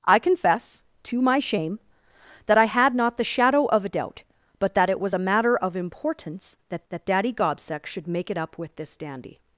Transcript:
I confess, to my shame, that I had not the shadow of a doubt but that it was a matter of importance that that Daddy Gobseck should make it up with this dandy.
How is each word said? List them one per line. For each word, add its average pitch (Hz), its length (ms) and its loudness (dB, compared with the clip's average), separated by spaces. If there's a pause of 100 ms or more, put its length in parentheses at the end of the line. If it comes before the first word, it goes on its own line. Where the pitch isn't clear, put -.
I 220 140 6
confess, 240 640 0 (200)
to 240 180 -4
my 254 180 4
shame, 196 400 -2 (680)
that 214 120 4
I 226 80 6
had 247 300 2
not 240 220 0
the 240 60 -2
shadow 269 420 2
of 202 200 2
a 196 40 -4
doubt - 340 -6 (380)
but 196 140 -2
that 185 160 4
it 185 80 0
was 190 160 -2
a 185 40 0
matter 220 380 2
of 185 220 -4
importance 180 800 -8 (120)
that - 200 -10
that 170 160 -10
Daddy 196 280 0
Gobseck 151 520 -4
should 160 220 -10
make 175 240 -4
it 185 60 -4
up 160 200 -8
with 165 200 -12
this 156 180 -12
dandy. 135 460 -14 (160)